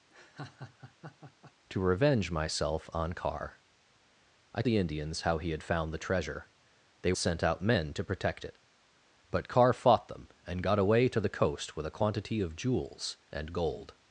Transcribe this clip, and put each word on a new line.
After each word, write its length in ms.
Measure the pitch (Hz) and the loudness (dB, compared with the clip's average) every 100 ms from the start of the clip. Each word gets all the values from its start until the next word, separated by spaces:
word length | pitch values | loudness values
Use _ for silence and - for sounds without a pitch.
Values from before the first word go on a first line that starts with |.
| _ - - - 143 _ 131 _ 127 _ 156 _ 147 _ - _ _ | _ -20 -20 -16 -16 _ -20 _ -20 _ -20 _ -20 _ -20 _ _
To 100 | 104 | 2
revenge 500 | 92 92 143 127 87 | 4 6 4 4 2
myself 580 | 82 78 - 73 80 - | -2 -2 -2 0 -2 -4
on 180 | 82 80 | -4 -4
Carr 480 | 82 76 76 - - _ _ _ _ _ _ _ _ _ | -2 -4 -4 -10 -14 _ _ _ _ _ _ _ _ _
I 80 | - | -2
the 140 | 120 110 | 2 4
Indians 440 | 87 76 78 80 | 2 -2 -4 -2
how 160 | 85 82 | 0 0
he 140 | 85 | -2
had 100 | 78 | -6
found 320 | - 85 80 | -2 -2 -2
the 40 | 82 | -6
treasure. 500 | - 92 78 71 - _ _ _ _ _ | -2 -2 -2 -10 -14 _ _ _ _ _
They 120 | 90 92 | -2 0
sent 280 | 98 82 | 0 0
out 180 | 82 82 | 0 2
men 300 | 98 104 76 | 2 0 0
to 100 | 73 | -6
protect 420 | 92 98 95 - - | -6 -2 -2 -4 -12
it. 120 | _ _ _ _ _ _ _ _ | _ _ _ _ _ _ _ _
But 160 | 92 - | -4 2
Carr 260 | 127 123 | 4 4
fought 340 | 117 127 107 - | 6 6 6 2
them 200 | - 65 _ - | -16 -16 _ -8
and 180 | 87 | -4
got 160 | 90 104 | 2 4
away 280 | 98 113 127 | 4 4 4
to 120 | 113 | 0
the 100 | 98 | -2
coast 460 | - 85 71 - - | 0 0 0 -8 -8
with 100 | 76 | -8
a 60 | |
quantity 480 | - 107 104 - 110 | -2 -2 -2 -4 -4
of 160 | 90 80 | -4 -4
jewels, 640 | 127 113 69 - - - _ | -2 -2 -4 -10 -12 -12 _
and 200 | 76 78 | -10 -6
gold. 440 | 87 82 55 - - _ | -2 -2 -4 -12 -20 _